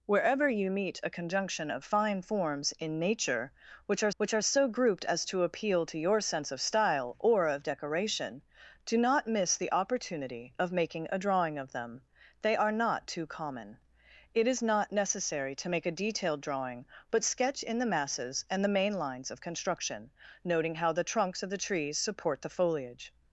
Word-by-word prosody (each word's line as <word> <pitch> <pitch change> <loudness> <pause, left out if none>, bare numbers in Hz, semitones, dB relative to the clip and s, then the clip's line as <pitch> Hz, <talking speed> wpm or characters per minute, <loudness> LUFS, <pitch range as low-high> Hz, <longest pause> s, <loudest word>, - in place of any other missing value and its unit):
Wherever 265 +8 +5
you 200 -6 0
meet 190 -4 -2
a - - -3
conjunction 175 -2 -2
of 135 - -5
fine 210 -2 +2
forms 160 -8 0
in 160 0 -4
Nature 215 +7 0 0.3
(which 205 -1 0
are 210 -3 +2
which 210 -1 0
are 215 -3 +3
so 275 0 +5
grouped 230 -5 +2
as 170 0 +1
to 185 - -1
appeal 175 -1 +1
to 160 - -8
your 195 +7 +3
sense 165 -7 -1
of 135 -1 -6
style 140 - +2
or 195 -8 +5
of 145 -1 -1
decoration), 155 +8 -2 0.4
do 230 - +2
not 255 +2 +4
miss 200 -7 +3
the 180 - -4
opportunity 140 - -2
of 180 0 +1
making 165 -2 -1
a 195 - -1
drawing 185 -6 +1
of 135 -1 -8
them. 120 0 -8 0.4
They 215 0 +4
are 215 0 +3
not 225 +1 0
too 170 -2 -5
common. 130 -10 -9 0.6
It 225 +1 +4
is 255 -1 +2
not 215 -4 +2
necessary 185 -9 0
to 180 - -6
make 170 0 -1
a 170 -2 -2
detailed 190 -8 -1
drawing, 130 -3 -5 0.2
but 225 -2 +2
sketch 260 +4 +1
in 230 +1 -2
the 250 -2 +1
masses 140 - -1
and 190 +1 +1
the 200 0 +2
main 195 0 +2
lines 130 -4 -5
of - - -11
construction, 165 - -4 0.3
noting 165 -2 +1
how 165 0 +2
the 175 0 -1
trunks 200 -5 0
of 200 - -5
the 200 - -3
trees 155 -6 -1
support 215 -3 -1
the - - -7
foliage. 155 -9 -2
180 Hz, 190 wpm, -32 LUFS, 150-210 Hz, 0.6 s, Wherever